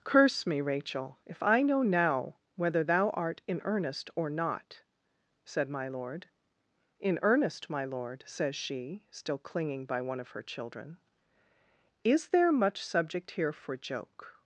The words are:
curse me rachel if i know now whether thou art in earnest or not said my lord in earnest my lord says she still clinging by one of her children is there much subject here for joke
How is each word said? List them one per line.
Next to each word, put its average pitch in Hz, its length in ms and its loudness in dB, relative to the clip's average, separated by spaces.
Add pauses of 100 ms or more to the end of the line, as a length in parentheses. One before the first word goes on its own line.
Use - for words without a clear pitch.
curse - 440 6
me 147 140 0
rachel 139 640 -4
if - 180 -10
i 220 180 6
know 277 220 2
now 170 520 2 (200)
whether 170 280 2
thou 180 280 4
art 165 360 -4
in 180 160 -2
earnest 175 520 -2
or 165 140 -2
not 151 520 -4 (640)
said 139 240 -2
my 135 180 -4
lord 131 400 -8 (720)
in 185 220 0
earnest 233 480 2
my 139 160 -2
lord 127 400 -6
says 139 300 -4
she 139 560 -8
still - 260 -6
clinging 143 480 -4
by 127 160 -2
one 127 180 -4
of 123 100 -12
her - 120 -10
children 120 560 -12 (1040)
is 269 260 4
there 349 220 6
much 208 320 2
subject 175 480 -2
here 160 200 0
for - 260 -8
joke - 580 -10 (100)